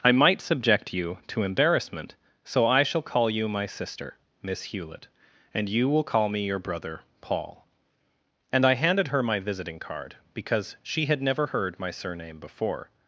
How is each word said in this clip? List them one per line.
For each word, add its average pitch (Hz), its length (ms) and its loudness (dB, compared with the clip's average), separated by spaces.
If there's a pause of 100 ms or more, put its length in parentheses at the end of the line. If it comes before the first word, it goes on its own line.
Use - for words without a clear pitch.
I 123 80 6
might 151 300 4
subject 117 520 2
you 90 340 -4
to 110 160 -2
embarrassment 98 720 0 (280)
so 120 220 2
I 127 160 6
shall 151 220 0
call 117 260 2
you 110 180 0
my 101 200 -2
sister, - 500 -10 (240)
Miss 95 220 -4
Hewlett, 82 440 -8 (460)
and 107 160 -2
you 117 180 2
will 151 160 2
call 110 240 2
me 104 140 -2
your 98 160 -2
brother 85 440 -6 (200)
Paul." - 460 -6 (840)
And 131 140 4
I 131 80 8
handed 165 360 2
her 135 120 0
my 110 180 0
visiting 92 380 -4
card, 73 380 -10 (180)
because 107 480 -2
she - 240 -4
had 139 160 2
never 135 240 0
heard 101 340 -2
my 92 140 -4
surname 85 480 -8
before. 85 520 -4 (160)